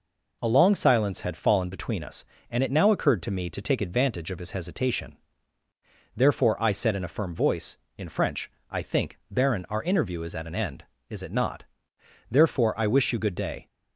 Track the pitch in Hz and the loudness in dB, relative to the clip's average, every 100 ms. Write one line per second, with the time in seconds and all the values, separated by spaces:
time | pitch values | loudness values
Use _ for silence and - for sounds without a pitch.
0 | _ _ _ _ 117 123 185 202 139 120 | _ _ _ _ 2 4 6 6 4 4
1 | 104 95 92 87 - 101 90 92 - 101 | 2 -2 -4 0 2 2 2 -4 -4 -4
2 | 73 - - _ _ 120 127 143 202 208 | -4 -8 -10 _ _ -2 0 2 4 4
3 | 156 107 - 95 87 - - 135 90 101 | 2 2 0 -4 -4 -6 -2 0 0 0
4 | 135 90 80 87 90 95 85 - 127 - | -2 -2 -8 -6 -4 -6 -6 -4 -4 -4
5 | - - _ _ _ _ _ _ _ _ | -8 -16 _ _ _ _ _ _ _ _
6 | _ 107 135 - 117 101 110 101 117 98 | _ 2 2 4 2 4 0 2 0 0
7 | 90 - 92 85 139 87 - - _ - | -4 -4 -6 0 0 0 -4 -8 _ -12
8 | 87 - 131 73 - _ _ 95 - 147 | -8 -2 -2 -2 -12 _ _ -8 -2 -2
9 | 87 - _ 104 135 104 90 107 156 196 | -2 -8 _ -2 0 -2 -4 -6 0 0
10 | 98 87 82 82 82 90 90 69 - _ | 0 -4 -4 -6 -6 -4 -4 -6 -18 _
11 | _ 101 85 110 110 - - _ _ _ | _ -8 -4 -2 -4 -6 -18 _ _ _
12 | _ _ _ 123 160 - 113 - 110 131 | _ _ _ 4 4 4 0 2 2 2
13 | - 110 104 87 92 53 - _ _ | 2 0 -2 -2 -4 -6 -12 _ _